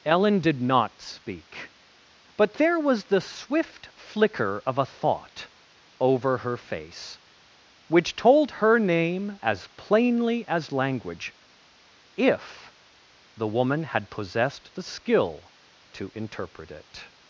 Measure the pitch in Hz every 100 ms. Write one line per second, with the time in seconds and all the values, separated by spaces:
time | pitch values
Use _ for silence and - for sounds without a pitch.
0 | 151 170 208 202 160 139 123 131 107 -
1 | - - - 87 - - - _ _ _
2 | _ _ _ - 214 - 320 339 294 233
3 | - 196 - - - 302 - - - -
4 | - 208 214 - 104 101 - 127 131 -
5 | 147 110 - - - _ _ _ _ _
6 | 127 131 131 123 120 120 - 85 78 -
7 | - - _ _ _ _ _ _ _ 165
8 | 165 - 233 285 294 - 220 226 202 170
9 | 165 180 202 202 113 101 - - - 214
10 | 247 233 233 233 - 165 147 139 135 131
11 | 92 85 - _ _ _ _ _ _ _
12 | _ - 247 92 - - - _ _ _
13 | _ _ _ - 110 110 127 147 151 113
14 | 101 - 98 113 131 - - - - -
15 | - 220 95 76 - _ _ _ _ -
16 | 98 110 110 - 92 - 78 78 - -
17 | - _